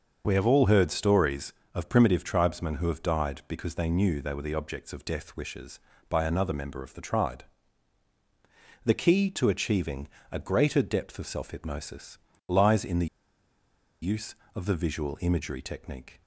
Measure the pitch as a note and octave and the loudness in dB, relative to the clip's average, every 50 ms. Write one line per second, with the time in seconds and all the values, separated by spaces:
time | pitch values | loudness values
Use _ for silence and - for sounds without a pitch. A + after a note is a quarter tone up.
0 | _ _ _ _ - - F#2+ G2 F#2+ A2+ C3+ C#3+ B2+ F#2+ G#2+ G2+ F#2 D#2+ - - | _ _ _ _ 0 2 2 4 4 4 4 6 6 6 6 6 6 4 0 0
1 | - G#2 G2+ G2 E2 C#2+ C#2 C#2 C2+ - _ _ _ _ _ F2+ E2+ - - B2 | 2 4 4 6 4 2 0 -4 -8 -12 _ _ _ _ _ -8 -6 2 4 6
2 | A#2+ G#2 F#2 E2+ - - - F2+ E2+ F2+ E2+ - F2 D#2+ D2+ C#2+ E2+ E2+ D#2+ - | 6 6 4 2 0 -2 0 2 2 2 0 -2 -6 -6 -4 -2 -2 -2 -2 -2
3 | - F2 D#2+ D#2 D2+ D2 C#2 - _ _ E2 D#2 - E2+ - - E2+ E2 E2+ F2+ | -2 -2 0 0 -2 -4 -4 -10 _ _ -10 -6 -6 -8 -4 -4 -2 0 2 2
4 | G2+ F#2+ D#2 C#2+ C2+ D2 C#2+ C#2+ C#2+ D2+ D2+ D#2 D2+ - - C#2+ _ - - C#2 | 2 2 0 -2 -4 -6 -6 -4 -4 -4 -4 -4 -4 -6 -10 -12 _ -12 -14 -10
5 | - - E2 D#2 - - - - C#2+ - - - B1+ C2 - - _ _ _ _ | -6 -6 -6 -6 -8 -10 -12 -10 -10 -10 -10 -12 -14 -16 -18 -20 _ _ _ _
6 | _ _ D#2+ E2 D#2+ D#2+ E2 F#2 G2 F2 D#2+ C#2+ C#2 C#2+ C2 C2+ C2 - - - | _ _ -2 0 0 2 0 0 0 0 -2 -6 -6 -8 -10 -10 -12 -12 -14 -16
7 | D2 - - A2 F#2+ B1+ B1 B1 - - _ _ _ _ _ _ _ _ _ _ | -8 -4 -2 0 0 -2 -4 -10 -18 -20 _ _ _ _ _ _ _ _ _ _
8 | _ _ _ _ _ _ _ _ _ _ _ _ - - - _ _ A#2+ A2 - | _ _ _ _ _ _ _ _ _ _ _ _ -20 -20 -20 _ _ 0 0 4
9 | - E3+ F3+ G3 G3+ G3 G3 - C3+ G#2+ F#2 - - - G#2+ F#2+ D#2+ - C#2 C2+ | 4 2 4 4 2 -2 -2 0 0 2 2 0 0 0 0 0 0 -2 -6 -8
10 | C#2 - _ - _ - - D#2+ - - F#2 G#2+ C#3+ D3+ - D3 A2 - - F#2+ | -10 -12 _ -20 _ -8 -8 -8 -4 0 2 2 2 4 2 0 0 2 -2 -4
11 | - - - - F2+ - - - C2+ - - D2 - D#2 D2 C#2+ - - C#2+ C#2+ | -4 -4 -12 -12 -10 -8 -6 -8 -8 -8 -12 -10 -8 -8 -8 -8 -8 -10 -14 -16
12 | - - - _ _ _ _ _ _ - F2+ F#2+ G2+ G#2+ A2 G#2 - - F2+ F2 | -16 -20 -20 _ _ _ _ _ _ 0 2 4 6 6 4 2 0 0 0 0
13 | F2 E2 _ _ _ _ _ _ _ _ _ _ _ _ _ _ _ _ _ _ | 0 0 _ _ _ _ _ _ _ _ _ _ _ _ _ _ _ _ _ _
14 | E2+ F2+ G#2+ G#2+ - - - _ _ _ _ G#2 F2+ G2 F#2+ D#2 F2 D#2+ C#2+ - | -4 -4 -4 -4 -6 -12 -16 _ _ _ _ -6 -2 -2 -2 0 -2 -4 -2 -2
15 | D2+ C#2+ C#2+ - E2+ F2 F2 D#2 - - C#2+ C2 - - E2 - - - D2 C2 | -6 -6 -6 -2 0 0 0 0 -2 -6 -10 -10 -8 -10 -12 -12 -10 -12 -12 -12
16 | B1+ - - _ _ | -14 -18 -20 _ _